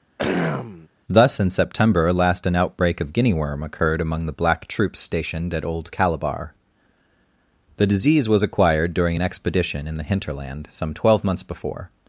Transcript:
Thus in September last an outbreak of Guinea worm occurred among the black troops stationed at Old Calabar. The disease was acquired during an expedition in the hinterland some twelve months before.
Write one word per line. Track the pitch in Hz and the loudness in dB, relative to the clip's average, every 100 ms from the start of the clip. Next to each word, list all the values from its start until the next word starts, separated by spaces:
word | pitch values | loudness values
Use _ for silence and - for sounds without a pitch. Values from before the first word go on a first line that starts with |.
| _ - - 90 82 69 113 87 80 _ - | _ -6 -2 0 -2 -4 -10 -16 -20 _ 2
Thus | 95 127 - | 4 4 4
in | 92 | 0
September | - 87 - 110 87 82 | 0 -2 2 2 4 2
last | 90 90 90 92 | 2 2 2 0
an | 87 | 0
outbreak | 90 - 87 85 | 0 0 0 0
of | 73 | -2
Guinea | 104 127 | 0 2
worm | 82 73 71 | 0 -2 -4
occurred | 76 - 80 80 | -8 0 0 2
among | 80 80 80 | -2 -2 -4
the | |
black | - 85 80 - | 0 0 0 -2
troops | - 98 - | -2 -2 -2
stationed | - 85 80 80 87 | -4 -4 -4 -4 -4
at | 80 | -4
Old | 82 82 80 | -4 -6 -8
Calabar. | - 92 78 73 - 76 _ _ _ _ _ _ _ _ _ _ _ _ - | 0 0 0 -4 -6 -10 _ _ _ _ _ _ _ _ _ _ _ _ -2
The | 101 | 2
disease | 101 127 156 110 | 4 4 2 4
was | 104 | 2
acquired | 104 - 87 80 85 | 2 4 4 4 0
during | 85 87 | 0 0
an | 85 | 0
expedition | 90 - 87 92 87 76 76 | -2 -2 -2 0 -2 -4 -6
in | |
the | 78 | -8
hinterland | 76 95 - 71 69 71 76 | -2 -2 -2 -8 -8 -10 -10
some | - 78 | -6 -6
twelve | 76 113 110 | 0 2 4
months | 101 92 | 2 -4
before. | - 85 78 85 90 _ | -6 -8 -8 -8 -14 _